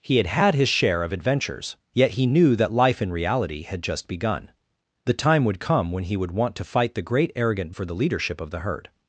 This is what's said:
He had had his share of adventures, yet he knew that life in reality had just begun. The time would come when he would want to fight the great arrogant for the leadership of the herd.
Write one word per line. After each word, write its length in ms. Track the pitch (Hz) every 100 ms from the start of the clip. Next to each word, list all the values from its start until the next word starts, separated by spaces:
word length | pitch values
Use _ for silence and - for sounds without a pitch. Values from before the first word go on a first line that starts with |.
He 140 | - 127
had 80 |
had 300 | 87 - 202
his 140 | 143 131
share 340 | - 117 85
of 100 | 85
adventures, 640 | 92 107 139 - 67 - - _
yet 180 | 120 131
he 140 | -
knew 300 | 127 147 160
that 180 | 113 110
life 300 | 113 131 120
in 80 | 98
reality 500 | 85 85 127 87 76
had 200 | - 95
just 240 | - 80 -
begun. 420 | 87 113 82 - _ _ _ _ _
The 80 | -
time 320 | 120 151 160
would 140 | 117 95
come 320 | - 156 85
when 140 | 90
he 120 | 90 101
would 140 | 90
want 240 | 92 120
to 80 | -
fight 320 | - 120 120
the 80 | -
great 280 | 87 123 165
arrogant 400 | - 117 101 82
for 160 | 90 87
the 100 | 87
leadership 460 | 170 87 - 82
of 80 | 80
the 100 | 87
herd. 300 | 98 76 - _